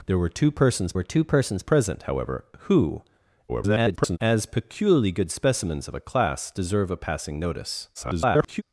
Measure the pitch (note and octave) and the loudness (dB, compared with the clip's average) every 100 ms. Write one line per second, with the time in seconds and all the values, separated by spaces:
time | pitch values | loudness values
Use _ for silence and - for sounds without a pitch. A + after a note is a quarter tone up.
0 | - F#2 E2+ - D3+ - C3 - F2+ F#2 | 0 0 0 2 0 4 2 2 -2 -2
1 | F2+ D#3+ D#3 D3 - G2 - D3+ G2+ D2 | 0 0 2 2 2 -4 2 2 2 -4
2 | - C2+ B1 C2 _ - - F#3+ D#2+ D#2+ | -4 -4 -4 -6 _ -20 2 4 4 -2
3 | _ _ _ _ - A#1+ G2+ G#2+ A#2 F2 | _ _ _ _ -6 -2 2 2 2 0
4 | - F2 A2+ A2+ - B2+ - - G#3 D#3+ | -2 0 2 2 0 -6 -6 -2 4 4
5 | G2+ F2 F2 - C3+ B2+ F2+ D2 C2+ C#2 | 4 0 -4 0 -2 0 -2 -4 -6 -10
6 | - - G2 C#2 - - F2 G#2 F#2 F2 | -4 0 0 -2 -8 -6 -2 -2 -2 -4
7 | - D2+ - D2+ E2+ C#2+ - - - - | -4 -6 -6 -4 -4 -4 -8 -12 -12 -12
8 | - F2 A#2+ G#2+ - - - | -6 -2 2 2 0 -8 -10